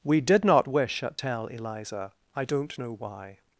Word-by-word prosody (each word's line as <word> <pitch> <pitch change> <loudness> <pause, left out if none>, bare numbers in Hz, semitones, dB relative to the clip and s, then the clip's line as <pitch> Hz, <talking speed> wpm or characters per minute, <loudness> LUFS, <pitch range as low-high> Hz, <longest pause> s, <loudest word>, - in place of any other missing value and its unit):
We 150 +2 +4
did 195 +9 +5
not 190 -8 +6
wish 135 -2 0
at - - -6
tell 120 -4 -4
Eliza 110 -4 -9 0.2
I 135 -1 -3
don't 145 +1 -4
know 120 -4 -8
why. 95 -1 -12
120 Hz, 185 wpm, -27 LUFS, 110-145 Hz, 0.2 s, not